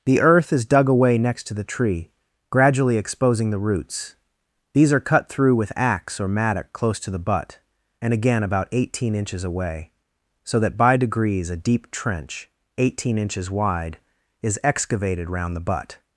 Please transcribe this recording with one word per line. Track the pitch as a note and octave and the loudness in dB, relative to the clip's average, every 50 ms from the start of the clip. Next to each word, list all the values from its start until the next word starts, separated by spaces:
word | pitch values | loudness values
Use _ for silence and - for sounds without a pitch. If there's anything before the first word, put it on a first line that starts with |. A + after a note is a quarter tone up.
| _ | _
The | C3 C3 - | 2 2 4
earth | B2+ D#3+ E3+ F3 D#3+ - | 6 6 6 6 4 2
is | D#3+ C3 A2+ | 0 -2 2
dug | - C#3 C#3 C#3 C3 | 4 4 4 4 4
away | C3 B2 B2+ B2 A#2+ A#2 | 4 4 4 4 4 2
next | A#2 A#2+ B2 - - | 2 0 -2 -4 -10
to | - G#2+ | -10 -8
the | G#2 G2+ | -8 -8
tree, | - - - B2+ G#2+ F#2 E2+ E2 _ _ _ _ _ _ _ _ _ | -8 -4 -2 0 0 0 -4 -6 _ _ _ _ _ _ _ _ _
gradually | - C3 C3 C#3+ C3+ C3 C3+ B2 A#2 | 2 4 4 4 4 2 2 2 0
exposing | G#2+ F#2+ - - _ C3 B2+ A#2+ G#2+ A2+ G#2+ | 0 -2 -6 -4 _ 2 2 2 2 0 -2
the | G#2+ F#2+ | -2 -2
roots; | G2+ G#2+ G2+ E2+ C2+ _ - - - - _ _ _ _ _ _ _ _ _ _ _ _ | -2 -2 -2 -2 -4 _ -12 -12 -12 -14 _ _ _ _ _ _ _ _ _ _ _ _
these | _ C#3 D#3 C#3+ | _ 4 4 6
are | C#3+ C3 | 4 2
cut | - - D#3+ D3+ - _ | 2 2 2 2 2 _
through | - - C3+ C3 B2+ | -2 2 4 4 4
with | A2+ G#2+ - - | 4 0 -2 -4
axe | - B2 B2 G#2 F2 _ - - - | -2 0 0 0 -2 _ -12 -8 -6
or | G2+ F#2+ | -4 -2
mattock | G2+ G#2+ A2 A2+ G2+ F#2 - _ | 0 0 0 0 0 -2 -6 _
close | - - A#2+ A2+ G#2 - | -6 -2 -2 -2 -2 -2
to | - - | -6 -8
the | F#2+ F2+ | -8 -6
butt, | F2 A2 G2+ E2 - - - _ _ _ _ _ _ _ _ _ | -2 -2 -2 -2 -4 -8 -18 _ _ _ _ _ _ _ _ _
and | A#2 A#2 A#2+ | -2 0 0
again | A2 G#2+ C3 A#2+ A2 G#2+ | 2 2 0 2 2 0
about | F#2+ G2+ F#2+ F#2 - | 0 -2 -2 -2 -2
eighteen | - B2+ B2+ - - - B2+ A2+ G#2+ | -2 -2 -2 -2 -4 -4 -4 -2 -2
inches | G#2 G2+ - - F2+ | -2 -4 -4 -6 -6
away, | F#2 F2+ E2+ F#2 F2+ E2+ D#2+ D#2+ D#2 _ _ _ _ _ _ _ _ _ _ _ _ | -6 -4 -4 -4 -4 -4 -6 -8 -12 _ _ _ _ _ _ _ _ _ _ _ _
so | - - A2+ | -2 0 0
that | A2 G#2 - | 0 0 2
by | A2 A#2+ B2 C3 B2+ | 2 4 4 4 4
degrees | B2+ A2+ - A2+ A2 G#2+ G2 F#2+ F2 E2+ | 2 0 0 0 0 0 0 -2 -4 -4
a | F2+ | -8
deep | E2 - A#2 A#2+ A#2 - _ | -4 0 0 0 0 0 _
trench, | - - - A#2+ G2 D#2+ C2+ B1+ - - - _ _ _ _ _ _ | -14 -6 -4 -4 -4 -4 -8 -12 -14 -16 -16 _ _ _ _ _ _
eighteen | - B2+ B2+ - - - B2 A2+ G#2+ | -2 -2 -2 -2 -4 -4 -4 -2 -2
inches | G#2+ G2 - G2+ F2+ F#2 | -2 -4 -4 -6 -6 -4
wide, | G2 G2+ G#2 G2+ F2+ E2+ E2 E2 D#2+ _ _ _ _ _ _ _ _ _ | -2 -2 0 0 -2 -2 -4 -8 -10 _ _ _ _ _ _ _ _ _
is | - A2+ G#2+ - | -4 -4 -4 0
excavated | - C#3+ C#3+ - - _ B2 G2+ G2+ F#2+ F#2 E2+ E2+ E2 | -2 -2 -2 -2 -4 _ -4 -2 -2 -2 -2 -4 -4 -6
round | F2+ F2+ F2 F2 F2 | -6 -4 -4 -4 -6
the | E2 E2+ | -6 -4
butt. | G2+ F#2+ C#2 A#1+ - - _ _ _ _ | -4 -4 -4 -6 -12 -20 _ _ _ _